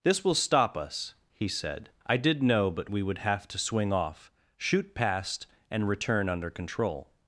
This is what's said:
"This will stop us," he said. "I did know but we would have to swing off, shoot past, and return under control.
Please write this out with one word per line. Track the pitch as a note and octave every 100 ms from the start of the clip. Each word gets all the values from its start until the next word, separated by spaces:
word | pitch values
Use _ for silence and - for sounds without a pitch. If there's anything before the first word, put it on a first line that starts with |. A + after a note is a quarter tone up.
"This | F3 F#3+
will | F#3+
stop | D#3+ - C#3+ A#2
us," | D#2 D2 - - - _
he | _ G2+
said. | - D#2+ D2 - _ -
"I | B2
did | D3 D3+
know | B2+ A2 G2
but | E2+ -
we | G2+
would | G2 F#2+
have | G#2+ G2+ -
to | -
swing | - A2 G#2
off, | F#2+ D#2+ - - _ _ _
shoot | - F#3+ F#3+
past, | - A2+ F#2+ F#2+ - - _ _
and | A2 G#2
return | G2+ - G#2+ F#2+
under | F2 E2+
control. | - E2+ - G#2+ D2 - _